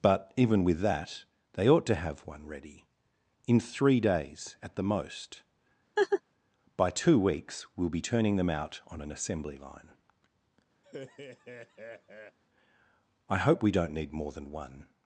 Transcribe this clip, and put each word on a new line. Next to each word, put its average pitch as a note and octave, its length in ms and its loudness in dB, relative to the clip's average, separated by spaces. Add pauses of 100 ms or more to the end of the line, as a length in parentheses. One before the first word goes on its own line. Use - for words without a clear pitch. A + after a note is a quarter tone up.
"But, G2 340 2
even A2 280 4
with F2 180 2
that, F2+ 440 -4 (280)
they G2 160 2
ought D#3+ 180 6
to A2+ 80 2
have D#2 260 -8
one D2+ 260 -16
ready D2+ 380 -16 (600)
in A#2+ 140 6
three C#3 400 2
days, D#2+ 640 -2
at - 140 -14
the F#2+ 80 -2
most. - 580 -4 (1300)
By F#2 140 2
two D3+ 300 4
weeks, - 460 0 (100)
we'll F2 140 -2
be D#2+ 120 -2
turning A2 340 2
them F2+ 140 2
out D2+ 380 -4
on D#2 140 -12
an D2 100 -10
assembly D2 460 -8
line." C#2 320 -20 (3500)
"I G2 80 -2
hope A2 260 2
we G#2+ 80 6
don't E2+ 220 0
need D2+ 200 -6
more D2+ 180 -6
than C#2+ 200 -14
one. C#2+ 360 -14 (180)